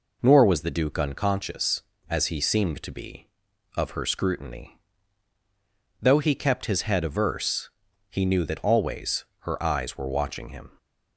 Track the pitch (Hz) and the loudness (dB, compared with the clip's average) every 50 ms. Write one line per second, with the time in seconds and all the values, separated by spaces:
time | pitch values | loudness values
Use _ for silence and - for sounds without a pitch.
0 | _ _ _ _ - 123 143 143 123 101 90 76 - 85 71 85 78 76 - - | _ _ _ _ 6 8 8 8 8 8 6 2 0 -2 -2 0 -2 0 0 -2
1 | 76 71 69 - - 101 98 92 - - - - - - - - _ _ _ _ | -2 -2 -2 -2 0 0 0 0 -4 -8 -8 -6 -4 -4 -4 -6 _ _ _ _
2 | _ - 85 80 - - 85 73 - - - 107 208 87 76 - - - 67 62 | _ -4 -2 -2 -2 -2 -2 -4 -2 0 2 2 2 0 -2 -4 -8 -10 -10 -10
3 | 57 53 - - - _ _ _ _ _ _ _ _ _ _ - 76 - - 78 | -12 -12 -14 -18 -20 _ _ _ _ _ _ _ _ _ _ -2 -2 -2 -2 -6
4 | 65 - - - - 92 90 - - 64 58 57 - - - _ _ _ _ _ | -4 -4 -2 0 0 0 0 -2 -6 -12 -12 -12 -14 -18 -20 _ _ _ _ _
5 | _ _ _ _ _ _ _ _ _ _ _ _ _ _ _ _ _ _ _ _ | _ _ _ _ _ _ _ _ _ _ _ _ _ _ _ _ _ _ _ _
6 | 107 123 139 151 143 156 139 - - 143 127 - - - 101 85 - 107 104 90 | 4 4 4 6 4 2 0 2 0 0 0 0 -2 -2 -2 -2 0 0 0 0
7 | 80 78 73 101 107 90 - - - - - - - - _ _ _ _ _ _ | 0 0 0 0 0 0 -2 -4 -4 -4 -6 -6 -8 -12 _ _ _ _ _ _
8 | _ _ - 104 95 92 95 92 85 73 80 - - 101 113 113 90 69 60 - | _ _ -2 0 0 2 2 2 0 0 -4 -4 0 2 2 2 2 -2 -6 -6
9 | - - - - - _ _ _ - - 80 - - 82 76 69 64 62 - - | -6 -6 -6 -6 -8 _ _ _ -6 -6 -6 -2 -2 -2 -2 -2 -4 -6 -8 -8
10 | 67 67 65 69 73 69 - - 57 58 64 - - - - _ _ _ _ _ | -6 -2 -2 -2 -2 -2 -6 -10 -12 -12 -12 -14 -14 -16 -20 _ _ _ _ _
11 | _ _ _ | _ _ _